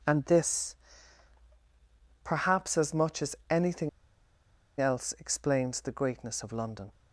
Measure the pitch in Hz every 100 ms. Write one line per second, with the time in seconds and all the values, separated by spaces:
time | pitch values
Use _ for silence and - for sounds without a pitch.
0 | - 151 135 170 - - - - - -
1 | - - - - - - _ _ _ _
2 | - _ - 156 180 185 - 170 151 156
3 | 160 - 143 - _ 165 175 170 151 _
4 | _ _ _ _ _ _ _ - 135 127
5 | - - - - 147 135 127 123 - -
6 | 135 120 117 - 104 113 113 104 98 _
7 | _